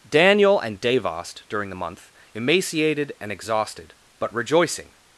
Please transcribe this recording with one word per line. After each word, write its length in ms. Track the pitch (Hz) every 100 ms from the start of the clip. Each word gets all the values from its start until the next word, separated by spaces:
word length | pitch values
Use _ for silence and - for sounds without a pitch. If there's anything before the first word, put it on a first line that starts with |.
| -
Daniel 520 | 147 185 208 196 202
and 220 | 117 101
Davost 600 | 120 127 95 82 87 - _
during 220 | 107 101
the 60 |
month, 400 | 92 85 98 - _ -
emaciated 800 | 107 123 180 180 156 156 147 143 -
and 140 | 104
exhausted, 640 | 95 101 110 104 - 82 - _ _
but 160 | 110
rejoicing. 640 | 113 117 160 165 - 76 _ _